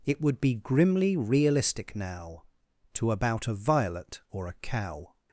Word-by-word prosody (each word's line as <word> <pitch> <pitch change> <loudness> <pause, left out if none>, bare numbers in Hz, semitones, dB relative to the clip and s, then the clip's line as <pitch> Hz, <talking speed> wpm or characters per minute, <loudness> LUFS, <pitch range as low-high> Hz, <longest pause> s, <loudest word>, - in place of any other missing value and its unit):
It 140 0 -1
would 145 -5 0
be 135 -3 +2
grimly 185 - +3
realistic 140 -1 +2
now 90 -4 -10 0.5
To 115 - 0
about 115 +2 -1
a 115 - -1
violet 100 - -1
or 95 -2 -8
a 90 - -10
cow. 100 -4 -8
115 Hz, 145 wpm, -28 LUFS, 100-145 Hz, 0.5 s, grimly